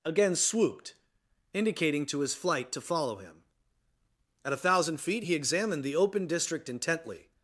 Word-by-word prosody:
Again 180 +4 +3
swooped, 220 +7 +2 0.6
indicating 165 -8 +1
to 145 0 -2
his 140 - 0
flight 130 -9 -2
to - - -4
follow 165 -11 -2
him. 85 -4 -20 1.0
At 140 - -1
a - - -2
thousand 175 -3 +3
feet 200 +10 -2
he 175 -2 +1
examined 165 - 0
the 140 +2 -3
open 200 -1 +2
district 165 -4 -2
intently. 165 +7 -4
165 Hz, 155 wpm, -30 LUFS, 140-180 Hz, 1.0 s, Again